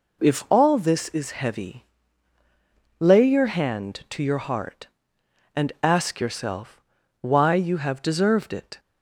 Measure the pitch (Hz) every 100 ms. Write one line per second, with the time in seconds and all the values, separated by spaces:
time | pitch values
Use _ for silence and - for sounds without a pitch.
0 | _ _ 147 131 - 214 294 285 160 160
1 | - 156 139 - 127 110 92 127 _ _
2 | _ _ _ _ _ _ _ _ _ _
3 | 165 196 262 277 254 175 139 107 98 -
4 | - - 139 143 - 120 92 _ - _
5 | _ _ _ _ _ 147 147 - 156 175
6 | - - 120 - 117 92 113 _ _ _
7 | _ _ 123 143 151 180 175 175 139 131
8 | - 160 202 220 - 101 _ - _ _